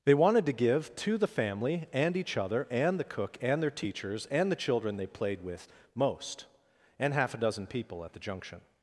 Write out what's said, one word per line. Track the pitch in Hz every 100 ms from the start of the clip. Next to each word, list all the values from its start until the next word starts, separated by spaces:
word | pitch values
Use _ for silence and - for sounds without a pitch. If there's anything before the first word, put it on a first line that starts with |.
They | -
wanted | 143 175 233 151
to |
give | 117 120 139 151 -
to | 202 220
the | 214
family | - 107 101 123 170 156
and | 131 160 180
each | - -
other, | 95 113 143
and | 120 160 185
the |
cook | 143 - 98 -
and | 143 147
their | 156
teachers, | - 107 - 98 107 -
and | 143 190
the |
children | 175 - 120 107 101
they | 95
played | - 101 98
with | 90 87 - - _
most | 117 135 80 - - - _ _ _ _ -
and | 139
half | 143 127
a | 117
dozen | 113 104 95
people | 123 110 87
at | 82
the | -
Junction. | 107 95 - 85 _ _